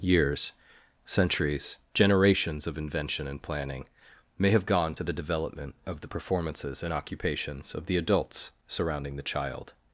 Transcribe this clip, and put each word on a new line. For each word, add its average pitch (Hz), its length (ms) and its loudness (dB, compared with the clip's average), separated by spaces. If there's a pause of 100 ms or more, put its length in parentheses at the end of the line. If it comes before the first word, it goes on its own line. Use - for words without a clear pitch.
Years, 82 520 2 (500)
centuries, 80 720 0 (180)
generations 98 720 6
of 78 120 -6
invention 76 500 -4
and 71 140 -8
planning, 69 420 -6 (540)
may 98 140 4
have 104 120 4
gone 82 320 0
to 87 100 -6
the 80 160 -2
development 80 540 -4 (140)
of 82 140 -8
the - 60 -12
performances 82 760 -4
and 85 100 -4
occupations 73 800 -4
of 76 120 -8
the 92 100 0
adults - 560 0 (160)
surrounding 73 480 -2
the 69 80 -8
child. 69 520 -6 (180)